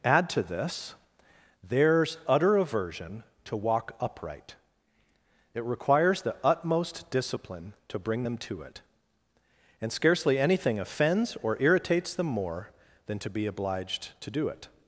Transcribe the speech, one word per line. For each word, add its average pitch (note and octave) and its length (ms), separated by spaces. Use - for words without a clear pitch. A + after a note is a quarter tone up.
Add D#3+ 280
to A2+ 120
this F2+ 520
theirs D#3 540
utter E3 300
aversion G#2 680
to - 100
walk A2+ 440
upright; - 560
it A#2 100
requires C#3+ 580
the A2+ 220
utmost E3 680
discipline G2+ 640
to - 120
bring A2 260
them A#2+ 160
to F2 240
it, C2 180
and A2+ 120
scarcely D#3 460
anything C#3 400
offends E3 640
or A2 180
irritates F3 540
them F3 120
more F#2+ 440
than G#2 120
to G2+ 120
be G#2+ 160
obliged F#2+ 760
to G#2+ 100
do C3+ 180
it. - 200